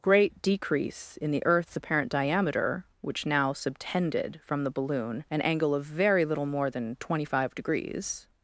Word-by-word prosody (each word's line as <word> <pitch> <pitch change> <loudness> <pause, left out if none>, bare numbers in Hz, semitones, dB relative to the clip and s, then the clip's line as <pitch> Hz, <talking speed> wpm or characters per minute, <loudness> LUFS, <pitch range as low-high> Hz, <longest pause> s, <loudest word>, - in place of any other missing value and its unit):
Great 200 +1 +6
decrease 190 -6 -1
in 150 - -3
the 145 -2 0
earth's 170 0 +3
apparent 150 -2 0
diameter, 150 +5 +1 0.2
which - - -4
now 140 -2 +3
subtended 155 +4 -2
from 145 -1 -2
the 135 - 0
balloon 135 -1 -3
an 155 -1 0
angle 155 -2 +2
of 140 - -2
very 180 +4 +4
little 150 -2 -1
more 140 -1 0
than 120 -1 -5
twenty 155 -3 -1
five 130 -3 0
degrees. - - -4
150 Hz, 165 wpm, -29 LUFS, 140-165 Hz, 0.2 s, Great